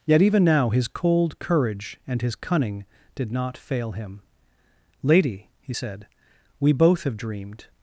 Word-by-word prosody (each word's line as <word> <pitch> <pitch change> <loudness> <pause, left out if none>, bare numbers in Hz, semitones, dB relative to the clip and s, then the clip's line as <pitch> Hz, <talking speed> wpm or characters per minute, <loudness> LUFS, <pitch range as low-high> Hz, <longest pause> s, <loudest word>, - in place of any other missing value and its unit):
Yet 155 +1 +6
even 205 0 +5
now 155 -7 +4
his 120 +2 +1
cold 170 +1 0
courage 110 - -1
and 125 -2 -3
his 120 -2 -2
cunning 110 - -2 0.3
did 125 -5 -5
not 125 +1 -4
fail 120 -4 -5
him. 100 -1 -10 0.8
"Lady," 135 - +3
he 130 - -9
said, 105 -5 -7 0.5
"we 145 +1 +5
both 165 +4 +4
have 130 -6 -3
dreamed. 105 -1 -10
125 Hz, 155 wpm, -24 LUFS, 110-155 Hz, 0.8 s, Yet